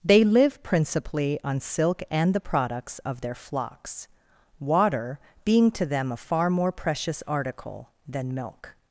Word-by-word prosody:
They 205 +5 +9
live 250 +6 +5
principally 150 -3 0
on 135 -1 -2
silk 165 +6 +1
and 160 +4 +2
the 205 - +1
products 125 -9 -3
of 130 -2 -7
their 120 0 -6
flocks, - - -6 0.5
water 145 - +1 0.3
being 230 +1 +6
to 185 - -2
them 135 -4 -2
a 120 - -6
far 170 +6 0
more 180 +1 +1
precious 160 -3 -3
article 130 -4 -6 0.2
than 130 -1 -6
milk. 130 -3 -10
150 Hz, 150 wpm, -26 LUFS, 130-180 Hz, 0.5 s, They